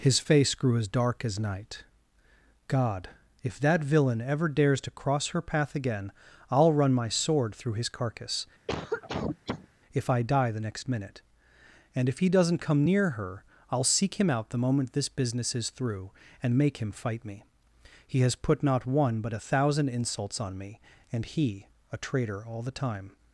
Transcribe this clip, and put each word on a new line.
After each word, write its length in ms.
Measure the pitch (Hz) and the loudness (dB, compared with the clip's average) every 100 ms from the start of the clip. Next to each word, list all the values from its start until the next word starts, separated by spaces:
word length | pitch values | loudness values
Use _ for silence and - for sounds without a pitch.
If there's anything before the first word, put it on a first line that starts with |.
His 160 | 139 123 | 4 2
face 380 | - 151 135 | 4 4 4
grew 220 | - 131 117 | 2 2 2
as 100 | 107 | 0
dark 360 | 127 120 - | 0 0 -2
as 160 | 120 98 | -6 -4
night. 440 | 107 98 110 - - _ _ _ _ _ _ _ - | -4 -6 -10 -18 -18 _ _ _ _ _ _ _ -2
"God! 420 | 135 123 95 - - _ _ | 0 0 -2 -10 -20 _ _
if 160 | 120 - | -8 0
that 240 | 147 170 | 2 2
villain 360 | 139 156 135 113 | 4 4 4 0
ever 300 | 123 147 165 | -2 -2 0
dares 320 | 139 143 135 | 4 4 2
to 100 | - | -2
cross 360 | - - 143 - | -6 -2 -2 -2
her 160 | 175 | -4
path 320 | - 156 147 | -2 -2 -2
again, 360 | 151 127 104 98 _ - - - | -4 -4 -6 -8 _ -20 -20 0
I'll 240 | 127 165 | 4 6
run 180 | 147 139 | 6 4
my 160 | 127 113 | 4 0
sword 460 | - - 151 117 | -2 0 0 0
through 200 | - 123 | -4 -6
his 140 | 107 117 | -4 -4
carcass, 600 | - 120 - 110 - - _ - - - 453 - - - - - - - _ _ | -4 -6 -6 -8 -8 -8 _ -8 -8 -4 -8 -4 -4 -4 -6 -8 -10 -12 _ _
if 160 | 135 - | -4 0
I 140 | 123 | 0
die 300 | 117 139 123 | 2 0 0
the 80 | 110 | -2
next 260 | 110 - - | -6 -6 -4
minute; 360 | 120 98 - _ _ _ _ - - _ 127 | -4 -6 -16 _ _ _ _ -20 -20 _ -2
and 120 | 127 | 0
if 120 | - | 2
he 80 | 185 | 4
doesn't 300 | 185 170 175 | 4 4 0
come 280 | - 147 | 2 2
near 320 | 151 196 190 110 | 4 4 0 -2
her, 260 | 92 95 _ _ _ | -8 -10 _ _ _
I'll 180 | 123 127 | -2 0
seek 320 | - 196 - | 2 0 2
him 80 | 190 | 2
out 220 | 120 110 | 2 -2
the 160 | 123 127 | -2 2
moment 260 | 139 131 | 2 0
this 160 | 147 135 | -2 -4
business 460 | - 120 120 117 | -2 -2 -2 -4
is 160 | 123 110 | -4 -6
through, 400 | - 127 98 95 - - - | -6 -6 -6 -10 -18 -20 -4
and 160 | 123 120 | 2 4
make 180 | 143 - | 4 0
him 160 | 107 | -8
fight 320 | - 123 113 | -6 -6 -6
me. 220 | 107 101 _ _ _ _ - - _ | -10 -16 _ _ _ _ -20 -20 _
He 140 | 135 | 2
has 140 | 127 | 2
put 280 | - - 151 | 2 0 2
not 220 | 143 127 | 2 0
one 380 | 123 139 135 113 | 0 2 2 0
but 100 | 110 | -4
a 80 | 110 | -8
thousand 480 | - 139 143 147 139 | -2 2 2 2 0
insults 520 | 120 117 - 101 - | -2 -4 -4 -6 -6
on 180 | 101 95 | -6 -8
me 200 | 98 107 - - _ | -12 -16 -20 -20 _
and 140 | 117 | -6
he 440 | 110 - 139 98 - _ _ | -4 0 -2 -2 -16 _ _
a 60 | - | -10
traitor 480 | - 135 113 101 | -4 -2 -2 -6
all 160 | 113 113 | -10 -8
the 100 | 123 | -8
time. 440 | - 135 101 95 - _ | -6 -6 -6 -10 -20 _